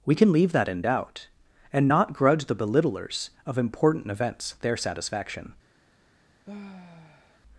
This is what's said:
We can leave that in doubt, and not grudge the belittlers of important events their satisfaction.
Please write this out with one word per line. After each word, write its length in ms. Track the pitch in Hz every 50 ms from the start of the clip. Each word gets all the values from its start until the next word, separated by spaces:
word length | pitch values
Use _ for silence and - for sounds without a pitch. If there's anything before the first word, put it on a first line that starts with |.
| _
We 100 | - 151
can 160 | - 220 208
leave 200 | 165 156 185 180
that 160 | 165 135 104
in 140 | 98 92 90
doubt, 480 | - 113 131 110 - - _ - - - _ _ _ _ _ _ _ -
and 180 | - 143 139
not 260 | 135 143 170 214 - 156
grudge 320 | - 139 131 156 160 131
the 100 | - 117
belittlers 760 | - 113 104 110 147 165 143 98 90 92 - - - - - _ _ _
of 120 | 156 120
important 520 | 127 120 110 - - - 156 160 151 - 107
events 460 | 101 104 123 117 107 - - - - _
their 160 | - 117 117
satisfaction. 760 | - - 98 87 87 85 - - 104 95 - - 87 - - - - _ _ _ _ _ _ _ _ _ _ _ _ _ _ _ _ _ 196 202 208 202 196 190 185 180 175 170 165 160 151 147 143 _ _ _ _ _ - -